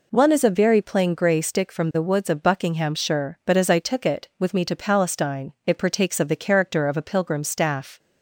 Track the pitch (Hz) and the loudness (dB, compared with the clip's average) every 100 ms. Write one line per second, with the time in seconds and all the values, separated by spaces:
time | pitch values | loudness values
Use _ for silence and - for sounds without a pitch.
0 | _ 226 294 302 233 185 220 220 - 202 | _ 2 4 4 2 4 4 4 2 0
1 | 180 170 175 160 160 196 190 - 165 160 | 0 2 2 2 0 -4 -4 -2 -2 -2
2 | 165 196 196 151 180 190 180 165 156 151 | 0 -2 0 0 0 0 -2 -2 -2 -4
3 | - 151 139 - - 185 185 175 - 254 | -2 -2 -2 -6 0 2 4 0 0 -2
4 | 165 143 - _ - 190 175 170 - 202 | -2 -4 -10 _ -4 -2 -4 -6 0 0
5 | 180 - 147 139 135 _ - 170 185 - | 0 -2 -4 -4 -10 _ -4 -2 -2 -2
6 | 185 - 151 156 - 196 185 165 143 147 | -2 -2 -2 -2 0 0 2 -2 -2 -4
7 | - 190 180 147 151 - 160 139 - - | -4 -4 -2 -4 -4 -2 -2 -4 -10 -20
8 | _ _ | _ _